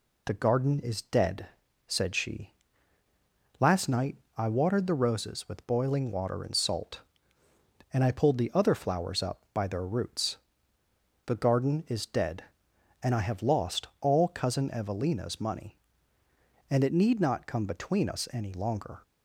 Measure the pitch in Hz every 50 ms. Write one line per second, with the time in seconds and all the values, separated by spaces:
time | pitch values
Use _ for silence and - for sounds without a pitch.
0 | _ _ _ _ _ - 104 - - 110 117 131 127 139 143 143 - - 110 -
1 | - _ - 123 92 87 92 - - - _ _ _ _ _ _ _ _ - -
2 | 95 90 - - - - - - 104 - _ _ _ _ _ _ _ _ _ _
3 | _ _ _ _ _ _ _ _ _ _ _ _ 127 151 185 185 - - 127 117
4 | 131 139 - - _ _ _ - 113 113 110 123 151 180 196 202 185 180 170 135
5 | 123 120 117 107 - - - - - - 104 - _ - 120 120 131 135 139 139
6 | 135 120 101 92 95 92 98 92 95 92 - - - - 90 85 - _ - -
7 | - _ _ _ _ _ _ _ _ _ _ _ _ _ _ _ - _ - 131
8 | 131 127 127 - - 147 139 120 120 - - 175 202 220 170 - - 101 92 87
9 | 87 92 92 - 98 92 - _ _ _ _ 107 101 95 92 87 92 90 104 123
10 | 107 - _ - - - - - _ _ _ _ _ _ _ _ _ _ _ _
11 | _ _ _ _ _ - 120 - - 120 117 123 127 139 147 156 160 - 123 104
12 | - _ - 123 90 80 87 95 - - _ _ _ _ _ _ _ _ _ _
13 | - 127 123 113 92 117 110 92 110 123 156 131 85 - - - - - _ _
14 | - 139 139 156 175 175 - - - 127 - 143 135 139 135 117 107 101 101 98
15 | 131 165 160 95 87 87 - - 104 110 101 - - 101 - _ _ _ _ _
16 | _ _ _ _ _ _ _ _ _ _ _ _ _ _ 143 135 135 135 - 170
17 | 196 226 247 214 180 139 117 - - - - 113 107 98 - - - - 185 208
18 | 151 98 - - - - - 120 107 98 92 90 98 117 113 104 - - 98 -
19 | _ _ _ _